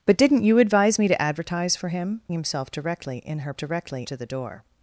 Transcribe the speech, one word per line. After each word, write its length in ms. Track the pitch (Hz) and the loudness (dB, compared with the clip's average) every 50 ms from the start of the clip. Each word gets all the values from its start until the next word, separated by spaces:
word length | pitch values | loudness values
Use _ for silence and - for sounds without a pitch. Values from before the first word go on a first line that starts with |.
| _ | _
"But 120 | - 196 | 2 4
didn't 260 | - 269 277 285 247 208 | 6 6 6 6 4 6
you 140 | 214 220 | 6 6
advise 420 | 240 247 208 208 202 202 220 214 | 6 6 6 4 4 4 4 2
me 100 | - 214 | 2 2
to 140 | 190 175 - | 2 2 0
advertise 540 | 147 151 147 160 170 - 180 170 175 180 - | 0 -2 -2 -4 -6 -6 -4 -4 -2 -4 -4
for 140 | - - 175 | -4 -4 -6
him?" 320 | 170 180 175 190 214 226 _ - | -4 -4 -4 -6 -6 -8 _ -6
himself 380 | 170 165 156 - - 143 135 - | -6 -6 -4 -4 -6 -6 -6 -6
directly 480 | - 156 143 165 175 _ - 139 127 120 | -8 -6 -6 -6 -6 _ -8 -10 -10 -10
in 220 | - - 156 151 | -8 -8 -8 -6
her 140 | 135 143 135 | -6 -8 -8
directly 480 | - 151 143 170 170 - - 143 127 120 | -8 -6 -6 -6 -6 -6 -8 -10 -10 -8
to 120 | - 139 | -10 -10
the 100 | 127 123 | -10 -8
door. 380 | 110 131 131 127 110 92 110 _ _ _ _ | -8 -8 -8 -8 -8 -12 -16 _ _ _ _